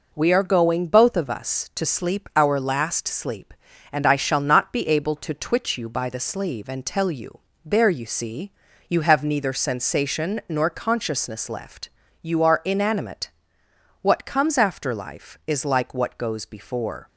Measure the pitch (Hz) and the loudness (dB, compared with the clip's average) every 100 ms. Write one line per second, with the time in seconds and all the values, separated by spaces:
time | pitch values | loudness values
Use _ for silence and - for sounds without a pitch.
0 | _ - 160 180 185 185 170 170 175 214 | _ 0 4 4 4 4 4 2 4 6
1 | 240 180 135 113 - - - - - - | 6 4 -4 -6 -6 -6 -6 -6 -4 -2
2 | 175 196 - - 147 143 131 135 160 - | -2 -4 0 4 4 4 0 -2 -2 -4
3 | - - 143 104 - - _ - - 143 | -6 -6 -6 -8 -12 -20 _ -20 -8 0
4 | 139 139 - 147 143 160 - - 156 151 | 2 2 2 0 4 4 4 -4 0 0
5 | 147 151 - 147 - 247 - - 113 123 | 0 -6 -6 -8 -2 -2 -2 -6 -6 -4
6 | 127 127 - 190 196 117 101 131 - 202 | -4 -6 -6 -4 -4 -6 -8 -8 -4 -2
7 | 190 139 - - _ _ 151 202 226 147 | -2 -2 -10 -16 _ _ -2 2 2 2
8 | 113 - 113 117 196 _ _ _ _ 170 | -6 -6 -6 -6 -8 _ _ _ _ 2
9 | 156 151 151 147 135 131 - 127 - 151 | 6 4 4 0 -2 -2 -2 -2 0 0
10 | 143 - 165 220 - 151 160 - - 226 | 0 -2 -4 -4 -4 0 0 -2 -2 -2
11 | - 139 - 110 - 110 - - - _ | -2 -4 -4 -8 -8 -8 -10 -18 -18 _
12 | _ _ 165 165 160 160 185 196 208 214 | _ _ -2 2 4 4 2 0 0 -2
13 | 107 - - _ _ _ _ _ _ _ | -4 -10 -12 _ _ _ _ _ _ _
14 | 190 - - 269 302 285 202 - 135 110 | 2 2 0 0 0 2 0 0 -4 -4
15 | 92 73 - - - 143 147 131 123 127 | -8 -14 -20 -14 -6 -4 0 0 0 -2
16 | 123 - 117 110 - 104 - 123 110 65 | -4 -2 -6 -6 -8 -14 -8 -4 -4 -6
17 | - | -14